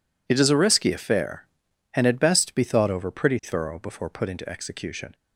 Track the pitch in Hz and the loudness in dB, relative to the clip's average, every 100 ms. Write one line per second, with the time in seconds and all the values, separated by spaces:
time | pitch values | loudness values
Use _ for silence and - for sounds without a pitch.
0 | _ _ _ 127 139 147 202 - 95 82 | _ _ _ 2 4 4 4 2 0 -2
1 | - 104 60 - _ _ _ _ _ - | -2 0 0 -10 _ _ _ _ _ 2
2 | 123 123 156 180 - - 123 120 104 92 | 2 4 2 2 0 -2 2 2 2 0
3 | 92 - 143 123 - 85 78 85 - - | -6 -2 0 0 -2 -4 -4 -8 -12 -10
4 | 90 - 98 90 - 80 - - 87 - | -10 -6 -6 -6 -10 -12 -12 -10 -10 -10
5 | 65 - _ | -14 -18 _